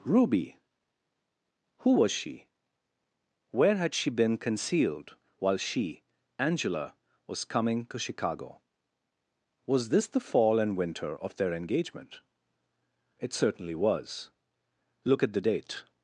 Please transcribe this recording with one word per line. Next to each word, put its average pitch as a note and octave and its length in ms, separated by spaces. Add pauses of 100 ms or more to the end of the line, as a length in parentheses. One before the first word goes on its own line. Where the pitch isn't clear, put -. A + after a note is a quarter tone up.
Ruby! C3 540 (1200)
Who C4 140
was B2+ 180
she? - 380 (1040)
Where F#3 280
had E3+ 180
she - 160
been A2+ 260
concealed A2 760 (240)
while F#2+ 180
she, - 460 (340)
Angela, G#2+ 560 (320)
was - 180
coming A#2 420
to - 120
Chicago? D#2+ 640 (1040)
Was B2 240
this G3 160
the - 140
fall A2 400
and G#2 180
winter E2 400
of - 180
their F#2+ 160
engagement? A2 680 (1000)
It - 140
certainly F#2 400
was. F2 560 (760)
Look C3 200
at G#2+ 100
the G2+ 80
date. - 460 (180)